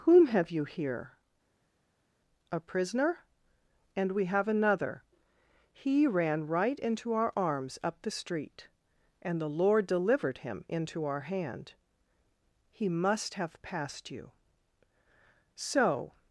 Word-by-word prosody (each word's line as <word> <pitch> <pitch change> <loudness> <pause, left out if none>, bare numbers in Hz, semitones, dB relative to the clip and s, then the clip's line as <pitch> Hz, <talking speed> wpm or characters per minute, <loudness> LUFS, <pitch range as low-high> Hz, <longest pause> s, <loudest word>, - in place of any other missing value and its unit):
Whom 345 +1 +12
have 180 -7 +2
you 160 -3 -1
here? 135 -4 -5 1.4
A 170 - -2
prisoner? 235 - 0 0.8
And 190 -1 0
we 200 -1 +1
have 200 +3 +1
another. 215 -2 +2 0.7
He 280 +2 +3
ran 160 - +1
right 185 - +1
into 230 0 -2
our 225 +1 +2
arms 140 -8 -1
up 170 0 -4
the 220 - -4
street, 165 -7 -7 0.5
and 175 -2 -3
the 155 - -2
Lord 195 +7 +4
delivered 180 - +2
him - - -9
into 165 -1 -4
our 145 0 -3
hand. 185 +5 -6 1.0
He 205 -4 -2
must 195 +5 0
have 170 -5 -6
passed 145 -7 -7
you. - - -13 1.2
'So - - +1
185 Hz, 120 wpm, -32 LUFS, 165-220 Hz, 1.4 s, Whom